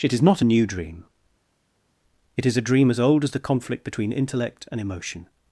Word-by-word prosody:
It 145 - +1
is 120 - 0
not 190 +4 +6
a - - +4
new 115 -1 +5
dream. 85 -4 -10 1.3
It 125 - -3
is 125 -1 +2
a - - +3
dream 130 +2 +4
as 120 0 -1
old 145 +4 +4
as 140 - -1
the - - -4
conflict 130 -3 -4
between 110 -1 -4
intellect 130 -2 -4
and 115 - -7
emotion. 95 -4 -9
120 Hz, 205 wpm, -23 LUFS, 110-135 Hz, 1.3 s, not